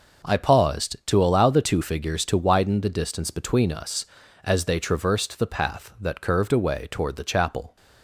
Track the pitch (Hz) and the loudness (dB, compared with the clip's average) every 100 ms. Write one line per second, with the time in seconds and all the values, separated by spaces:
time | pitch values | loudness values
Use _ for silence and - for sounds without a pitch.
0 | _ _ - 101 - 135 82 - - - | _ _ 0 0 6 4 4 0 -6 -8
1 | - 101 87 92 120 143 - 92 - 82 | 2 4 4 6 4 4 2 0 0 -4
2 | 80 80 - 95 90 92 98 101 101 87 | -4 -4 0 0 4 2 2 0 0 -4
3 | 76 - 85 - - 123 104 76 - - | -6 -6 -6 -6 -2 0 0 -2 -8 -8
4 | - - - _ - 95 85 85 - 82 | -10 -18 -20 _ -2 0 0 -4 -2 -2
5 | 92 104 - - 117 - 73 - - - | 0 -2 -4 -4 -4 -2 -4 -4 -18 -8
6 | 92 73 - 90 107 131 85 67 - - | -6 -4 -2 0 2 0 0 -4 -6 -6
7 | 76 69 71 92 85 - 78 _ _ _ | -4 -4 -4 -2 0 -4 -12 _ _ _